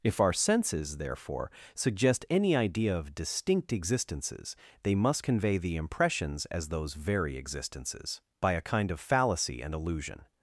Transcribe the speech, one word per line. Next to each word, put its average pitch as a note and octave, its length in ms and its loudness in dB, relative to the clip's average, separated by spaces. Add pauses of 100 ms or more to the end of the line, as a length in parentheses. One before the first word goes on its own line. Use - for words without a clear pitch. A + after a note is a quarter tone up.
If A2 160 2
our F#2+ 140 6
senses, D#2+ 640 0
therefore, C2+ 540 -6 (240)
suggest B2 540 2
any F#3 260 4
idea G#2+ 420 2
of D2 180 -6
distinct - 560 0
existences, F2+ 840 -4 (260)
they G2+ 140 2
must A#2 280 2
convey G#2 360 2
the E2+ 180 -2
impressions D2+ 720 0
as D#2+ 240 -6
those D#2 240 -4
very D#2 440 0
existences, C2+ 840 -10 (180)
by F#2+ 140 2
a E2+ 80 0
kind G#2 300 0
of D#2+ 80 -4
fallacy A#2 600 0
and D2+ 120 -6
illusion. D#2+ 480 -4 (220)